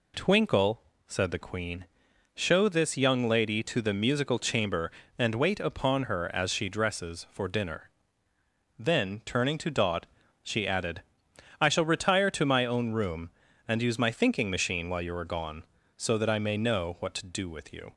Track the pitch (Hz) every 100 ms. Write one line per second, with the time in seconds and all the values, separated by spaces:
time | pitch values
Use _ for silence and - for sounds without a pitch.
0 | _ - - 208 220 101 98 113 _ _
1 | _ - 92 87 - 92 87 87 - _
2 | _ _ _ - - 175 208 165 156 -
3 | 131 127 120 113 110 110 110 123 107 101
4 | 113 147 135 120 - 120 101 90 82 -
5 | - - 120 113 160 208 156 - 131 135
6 | 131 92 87 92 92 - 98 104 110 -
7 | 85 85 - - 95 104 90 78 - _
8 | _ _ _ _ _ _ _ - 120 165
9 | 95 104 - 127 127 156 165 135 95 85
10 | - _ _ _ - 113 98 95 87 85
11 | - _ _ - - - 147 175 160 160
12 | - 185 196 - 143 127 123 120 120 110
13 | 98 82 85 _ _ _ - 113 120 117
14 | 117 - 254 233 104 92 - 87 85 90
15 | 87 87 85 85 80 78 - _ _ -
16 | - 110 110 107 107 104 113 107 87 85
17 | 92 - 95 92 92 78 - 85 -